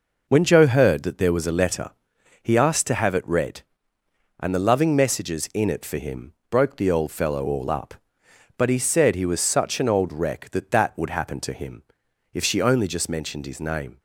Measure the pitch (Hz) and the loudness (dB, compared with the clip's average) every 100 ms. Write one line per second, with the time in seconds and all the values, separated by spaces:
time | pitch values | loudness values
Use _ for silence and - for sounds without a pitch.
0 | _ _ _ 143 175 165 151 127 120 78 | _ _ _ 2 6 6 6 6 4 4
1 | 92 82 90 85 82 82 90 - - _ | -2 0 0 2 0 0 0 -2 -10 _
2 | _ _ _ _ - 117 139 - - 107 | _ _ _ _ 0 2 2 0 -2 0
3 | 107 90 - 82 65 - _ _ _ _ | 0 0 0 -2 -2 -10 _ _ _ _
4 | _ _ _ _ 85 92 101 131 160 143 | _ _ _ _ -4 0 2 2 2 2
5 | 131 - 87 80 - 104 104 76 - 76 | 0 -2 -6 -6 -6 -2 -2 -2 -6 -8
6 | 69 64 65 _ _ 120 139 - 95 82 | -6 -10 -14 _ _ 0 0 0 0 0
7 | 78 - 82 71 69 69 65 73 - - | -2 -4 -2 -2 -4 -4 -4 -6 -6 -20
8 | _ _ _ _ _ - 123 127 - 170 | _ _ _ _ _ -4 0 0 0 4
9 | 139 90 90 87 - 139 - - 127 101 | 4 2 -2 -2 0 0 -2 -2 0 2
10 | 90 76 82 64 - - - 113 101 - | 0 -4 -6 -6 -8 -8 0 0 0 -4
11 | 78 85 76 69 - 65 69 58 _ _ | -6 -4 -6 -8 -8 -10 -12 -14 _ _
12 | _ _ _ 87 - 98 104 131 95 82 | _ _ _ -6 -2 0 2 2 0 -4
13 | - 82 76 73 69 64 80 78 67 - | -6 -6 -8 -10 -12 -8 -6 -6 -8 -14